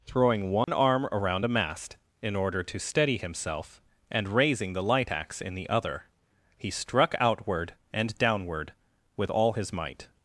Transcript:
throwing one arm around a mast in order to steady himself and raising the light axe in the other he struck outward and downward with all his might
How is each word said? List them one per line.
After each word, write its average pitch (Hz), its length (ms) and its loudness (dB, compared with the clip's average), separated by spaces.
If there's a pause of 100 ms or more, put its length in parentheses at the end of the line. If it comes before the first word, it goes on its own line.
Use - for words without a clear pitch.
throwing 113 460 2
one 107 220 2
arm 131 340 4
around 98 380 0
a 120 40 0
mast 98 480 -2 (260)
in 104 140 -4
order 95 280 0
to - 140 -8
steady 143 400 0
himself 82 640 -8 (300)
and 104 180 0
raising 110 440 2
the 92 100 -2
light 120 300 0
axe - 280 -6
in 92 140 -6
the 92 160 -8
other 87 340 -2 (540)
he 104 120 -4
struck - 500 2
outward 98 540 0 (180)
and 110 260 -2
downward 90 540 0 (440)
with 98 160 -2
all 110 220 2
his 107 220 -4
might 78 360 -8 (160)